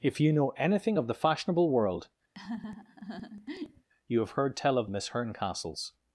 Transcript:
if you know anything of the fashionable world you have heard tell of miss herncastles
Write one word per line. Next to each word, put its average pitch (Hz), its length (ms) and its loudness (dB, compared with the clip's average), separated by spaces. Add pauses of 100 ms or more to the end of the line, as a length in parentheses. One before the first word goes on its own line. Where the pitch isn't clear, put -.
if - 180 0
you 151 140 6
know 147 240 4
anything 196 400 2
of 135 80 0
the 113 80 -2
fashionable 165 560 2
world 104 400 2 (2000)
you 117 120 2
have 107 120 0
heard 139 240 -2
tell 135 220 2
of 110 120 -2
miss 101 220 -6
herncastles 101 840 -6 (240)